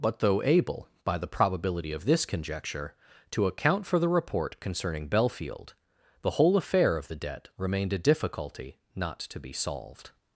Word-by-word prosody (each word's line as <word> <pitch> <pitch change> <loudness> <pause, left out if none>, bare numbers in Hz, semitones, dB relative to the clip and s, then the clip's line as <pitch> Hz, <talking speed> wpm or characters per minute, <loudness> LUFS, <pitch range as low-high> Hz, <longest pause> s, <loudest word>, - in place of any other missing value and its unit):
But 110 0 0
though 100 -3 +4
able, 165 +6 +3 0.2
by - - 0
the - - -5
probability 85 -4 0
of 80 +4 -7
this 160 +3 +5
conjecture, 75 -2 -6 0.3
to 105 - +1
account 150 - +2
for 175 -1 +3
the 170 0 +3
report 175 -1 0
concerning 85 -4 -4
Belfield, 110 +9 -1 0.5
the - - +1
whole 170 +7 +6
affair 185 - +3
of 75 - -8
the 80 - -8
debt 75 - -8
remained 95 +1 -1
a 95 - 0
difficulty - - 0 0.2
not - - -4
to - - -8
be 65 - -13
solved. - - -5
95 Hz, 170 wpm, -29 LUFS, -, 0.5 s, whole